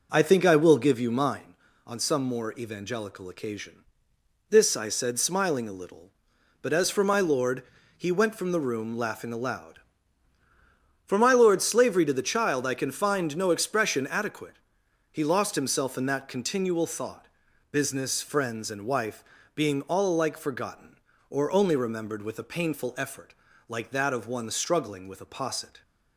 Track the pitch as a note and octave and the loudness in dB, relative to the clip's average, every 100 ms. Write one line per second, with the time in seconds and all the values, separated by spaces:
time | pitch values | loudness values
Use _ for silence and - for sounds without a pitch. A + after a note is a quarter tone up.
0 | _ D3+ D3+ F#3+ F#3 D3+ E3 C#3 C#3+ A#2 | _ 2 6 6 8 8 8 8 6 2
1 | A#2+ A#2+ C#3 G2 - _ _ _ - A#2 | 0 0 -2 -4 -14 _ _ _ -14 -6
2 | - D#3 B2+ A#2+ A2 - A2+ G#2 G2+ A#2+ | -2 -2 -2 -4 -6 -8 -10 -10 -8 -8
3 | G2+ - F2+ - A2 G2+ F2 - _ _ | -8 -12 -16 -10 -8 -8 -12 -18 _ _
4 | _ _ _ _ _ G#3+ G#3 B2+ G#2+ - | _ _ _ _ _ 6 6 0 -4 -2
5 | B2 A#2+ - F#3 F#3+ C3+ A2 F#2+ F2+ - | -2 -2 0 0 0 0 -4 -8 -14 -16
6 | F2+ _ _ _ _ _ C3+ D#3 F3+ - | -20 _ _ _ _ _ -2 0 2 2
7 | G3 G3+ F3+ C3+ B2 C3 - _ _ _ | 2 2 2 2 2 -2 -8 _ _ _
8 | F3 F3+ A3 G#3+ F#3 F3 C3+ A#2 A2 A#2 | -2 2 2 0 -2 -2 -2 -4 -4 -4
9 | A2+ G#2+ A#2+ A#2 B2+ G2+ D#2+ - _ _ | -4 -4 -8 -4 -4 -6 -10 -20 _ _
10 | _ _ _ _ _ _ _ _ _ _ | _ _ _ _ _ _ _ _ _ _
11 | - G3+ A#3+ B3 A3+ F#3+ - A3 B3 F#3 | -2 4 6 8 8 6 2 4 4 4
12 | D3 C3 B2+ A#3 G#3+ C3 B2+ A#2+ C3+ - | 2 0 -2 0 0 0 -2 -2 -4 -2
13 | G3+ G3+ E3 D3 F#3 E3 - G#3+ G#3 C#3+ | 0 0 -2 -2 0 0 0 0 0 -2
14 | C3+ F3 G#3 - F2 _ _ _ _ _ | -2 -4 -6 -10 -20 _ _ _ _ _
15 | _ - D3+ F#3 G3+ - C3 - C3+ - | _ -4 2 2 2 -2 -2 -2 -2 -2
16 | C3 C3+ - B2+ A#2+ G3 F#3 E3+ D#3+ - | -2 -4 -6 -8 -4 -2 -2 0 -2 -4
17 | A#2+ G2 _ _ _ _ _ C#3+ C3+ C3+ | -10 -10 _ _ _ _ _ -2 0 -2
18 | C3 - - D3 B2+ A2+ G#2+ G2+ G#2 C3+ | -4 -6 -2 -2 -2 -6 -8 -8 -2 -2
19 | A2 - _ - _ - D3+ C#3 - F3+ | -2 -8 _ -20 _ -2 0 0 -2 0
20 | G3 E3 D#3+ - D3 A#2+ G#2 - - _ | 2 2 0 -2 -8 -6 -10 -10 -20 _
21 | _ _ _ C#3 C#3+ F#3+ G3 C#3+ A#2 A2+ | _ _ _ -2 2 2 4 2 0 -6
22 | G#2+ G#2+ G#2 B2+ - E3+ E3+ - B2+ B2 | -8 -8 -8 -10 -10 -4 -4 -2 -6 -6
23 | C3+ - E2+ _ _ _ - A#2 A2+ C3+ | -10 -10 -20 _ _ _ -8 -8 -4 -2
24 | C#3 B2 A2+ B2 A2+ - - E3+ A#2 F#2+ | 0 -2 -4 -6 -6 -6 0 0 -2 -12
25 | F#2+ F#2 F#2+ - B2+ - - - _ _ | -14 -16 -16 -8 -6 -6 -10 -20 _ _
26 | _ | _